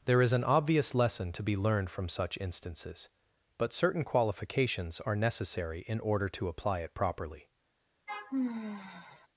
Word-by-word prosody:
There 125 Hz, -1 st, +6 dB
is 125 Hz, 0 st, +5 dB
an 125 Hz, -1 st, +3 dB
obvious 150 Hz, +1 st, +4 dB
lesson 115 Hz, -7 st, +2 dB
to 105 Hz, -, -5 dB
be 105 Hz, 0 st, 0 dB
learned 100 Hz, -2 st, 0 dB
from 95 Hz, -3 st, -6 dB
such 90 Hz, +1 st, -1 dB
instances, 90 Hz, -3 st, -3 dB, 0.5 s
but 115 Hz, 0 st, 0 dB
certain 170 Hz, +6 st, +3 dB
qualifications 105 Hz, -6 st, 0 dB
are 105 Hz, -, -2 dB
necessary 90 Hz, -6 st, 0 dB
in 110 Hz, 0 st, -4 dB
order 105 Hz, -2 st, 0 dB
to 90 Hz, +1 st, -5 dB
apply 90 Hz, +2 st, -3 dB
it 80 Hz, -, -9 dB
properly. -, -, -5 dB
105 Hz, 140 wpm, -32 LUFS, 90-120 Hz, 0.5 s, There